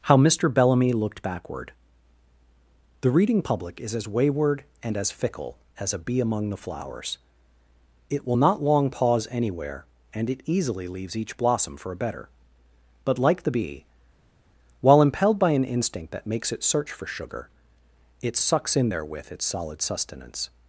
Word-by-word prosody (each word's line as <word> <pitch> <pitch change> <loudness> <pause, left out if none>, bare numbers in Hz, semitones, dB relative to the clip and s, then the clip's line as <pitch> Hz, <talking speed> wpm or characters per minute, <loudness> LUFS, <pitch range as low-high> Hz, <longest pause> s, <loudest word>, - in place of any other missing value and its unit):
How 145 - +8
Mister 160 +5 +6
Bellamy 125 0 +5
Looked 110 -2 -3
Backward 90 -2 -8 1.3
THE 130 - +3
reading 200 - +4
public 85 - -4
is 115 -1 -7
as 115 -3 -4
wayward 140 +5 +1 0.2
and 110 -3 -4
as 100 - 0
fickle - - -6 0.2
as 100 +1 -1
a - - -5
bee 120 +10 -3
among 110 -3 -1
the 100 - -6
flowers. - - -8 0.9
It 145 0 -4
will 120 -1 +1
not 145 +3 +4
long 145 -2 +4
pause 120 -3 +1
anywhere, 90 - -5 0.3
and 115 +2 -3
it 130 - -4
easily 125 - -2
leaves 95 +2 -9
each 110 - -6
blossom 120 -11 +1
for 75 +6 -10
a 90 - -9
better. - - -6 0.7
But 130 -1 0
like 165 +8 +3
the - - 0
bee, 75 - -4 0.9
while 140 +3 +9
impelled 195 +9 +3
by 185 -3 +5
an 135 -3 +3
instinct 120 -9 -3
that - - -10
makes 115 +1 -2
it - - -6
search - - +2
for - - -11
sugar, - - -9 0.7
it - - -4
sucks - - +2
in 120 -5 +3
therewith 75 -6 -7
its - - -4
solid 80 -3 -4
sustenance. 65 -2 -4
120 Hz, 165 wpm, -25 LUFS, 95-140 Hz, 1.3 s, while